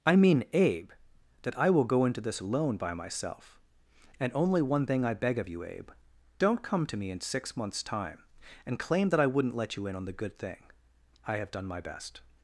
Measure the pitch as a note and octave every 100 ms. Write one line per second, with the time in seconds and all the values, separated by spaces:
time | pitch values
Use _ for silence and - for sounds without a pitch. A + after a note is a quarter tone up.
0 | - F#3+ F#3+ D3 G#2+ E3+ F3+ E2 F#2 -
1 | - - _ _ B2+ - E3 E3+ A2+ B2+
2 | B2+ A2+ G#2+ G2+ F#2+ B2+ D#3 G2+ F2 E2+
3 | F2 - F2+ - - - _ _ _ _
4 | - - B2+ C3+ F3+ F#3 C3 C#3+ C3+ C3
5 | B2 G#2+ B2 A#2 F2+ E2+ E2+ F2+ F#2 -
6 | _ _ _ _ G3 A#3 - F#3+ D3+ G#2
7 | G2 F#2 - C3+ - - G#2 - - A2
8 | F2+ - _ - - - - B2 - F3
9 | G3 E3 C#3 C3+ B2+ A#2 A2 - G2+ F#2+
10 | F#2 F#2+ G#2 - G2 F2 - - _ _
11 | _ _ - G#2+ G2+ G2 F#2+ F2 D#2+ D2+
12 | - - - _